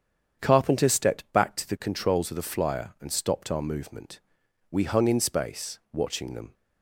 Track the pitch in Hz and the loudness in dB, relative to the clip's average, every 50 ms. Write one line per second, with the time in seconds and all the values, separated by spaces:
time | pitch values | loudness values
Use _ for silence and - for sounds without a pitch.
0 | _ _ _ _ _ _ _ _ - - 135 135 127 - 139 - 143 131 - - | _ _ _ _ _ _ _ _ 4 6 6 6 6 4 2 4 4 2 2 2
1 | - 101 - - - _ - 104 101 - - - - - 104 - - 104 98 - | 2 0 0 0 -12 _ 2 2 2 2 -2 -10 -6 -6 -6 -4 -4 -4 -4 0
2 | - 98 92 87 85 - 82 82 85 - - - 85 76 69 64 - - - _ | 0 2 2 2 0 -2 -6 -6 -8 -4 -2 -2 0 0 -2 -4 -6 -10 -14 _
3 | - 76 - - - - 85 - - - 82 78 76 78 76 73 69 - - 53 | -10 -6 -6 -2 0 -2 -2 -2 -2 -6 -4 -4 -2 -4 -4 -6 -6 -10 -14 -16
4 | - - - - _ _ _ _ _ _ _ _ _ _ - 98 98 80 107 113 | -16 -16 -20 -20 _ _ _ _ _ _ _ _ _ _ -2 -2 0 2 2 4
5 | 117 117 117 120 - - - 82 65 57 - - - - - _ _ _ - 76 | 4 4 4 2 0 0 0 -2 -2 -2 -8 -10 -12 -12 -12 _ _ _ -4 -4
6 | - - - - - 64 62 58 57 55 _ _ _ _ _ _ | -2 -2 -4 -8 -8 -8 -10 -10 -12 -14 _ _ _ _ _ _